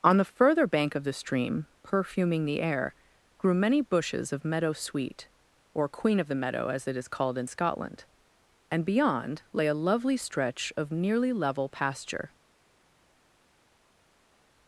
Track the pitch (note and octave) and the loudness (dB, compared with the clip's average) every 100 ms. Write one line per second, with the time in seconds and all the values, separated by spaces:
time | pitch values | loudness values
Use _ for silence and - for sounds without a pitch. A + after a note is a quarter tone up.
0 | E3 F#3+ F#3+ - B3+ D#4+ B3 D3+ D3 C#3+ | 8 6 4 4 6 6 4 2 0 -2
1 | C#3+ C3+ - C3 A#2+ - D3+ _ - G3 | -4 -6 -2 -2 0 -2 -6 _ -2 -2
2 | F#3+ - F3 E3 D3+ D3 E3 C#3 C#3 - | 0 0 0 2 0 -2 -2 -2 -4 -8
3 | _ _ _ _ F#3+ F3+ G#3 C#4+ B3+ F3 | _ _ _ _ 2 4 4 2 2 0
4 | - - - C#3 D#3 D#3+ E3 D#3 - D3 | 0 -6 -4 -4 -2 0 0 -2 -4 -4
5 | B2+ - - _ _ _ _ - C#3+ - | -4 -8 -20 _ _ _ _ -2 -2 0
6 | A3 G3+ D3+ C3+ B2+ A#2+ A#2+ C3+ - B2+ | 2 2 0 -2 -2 -2 -2 -4 -4 -6
7 | B2 - C3 B2+ B2+ - E3+ - - - | -8 -4 -2 -2 -6 -2 -2 -2 -8 -12
8 | - _ _ _ _ _ _ E3 E3 G#3+ | -20 _ _ _ _ _ _ -2 0 2
9 | C#4+ B2+ A#2+ D3+ _ - D3+ D3+ E3+ A#3 | 2 2 -4 -8 _ -2 0 0 0 0
10 | B3+ C4 - - B2+ - - - D3 D#3+ | 0 -2 -2 -2 -2 -2 -6 -6 -4 -2
11 | F#3 A3+ B3+ A#3 C#3+ C#3 C#3 - C#3 C3 | 0 0 0 0 -2 -2 -4 -2 -4 -4
12 | - - - _ _ _ _ _ _ _ | -8 -10 -10 _ _ _ _ _ _ _
13 | _ _ _ _ _ _ _ _ _ _ | _ _ _ _ _ _ _ _ _ _
14 | _ _ _ _ _ _ | _ _ _ _ _ _